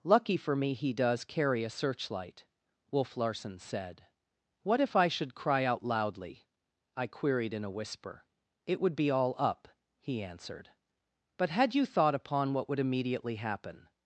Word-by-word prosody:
"Lucky 210 +3 +6
for 150 -4 0
me 140 0 +1
he 135 -1 -2
does 120 0 +2
carry 135 -8 +1
a 115 - -4
searchlight," 120 -8 -4 0.4
Wolf 135 -3 0
Larsen 110 -5 -3
said. 95 -2 -8 0.6
"What 230 +7 +3
if 275 -5 +1
I 185 -2 +8
should 155 -5 -3
cry 135 -3 +2
out 125 -2 +1
loudly?" 110 -4 -3 0.5
I - - -1
queried 125 -6 -1
in 105 -1 -4
a 100 - -5
whisper. 110 +2 -9 0.4
"It 180 +1 -1
would 185 -4 +3
be 145 -1 +3
all 130 -1 +2
up," - - 0 0.3
he 125 -7 -4
answered. 85 -3 -12 0.7
"But 180 -1 +2
had 260 - +4
you 280 -1 +5
thought 155 - +4
upon 140 0 0
what 130 -1 -1
would 140 0 -2
immediately 125 -3 -1
happen?" 105 -2 -7
130 Hz, 165 wpm, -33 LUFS, 115-155 Hz, 0.7 s, I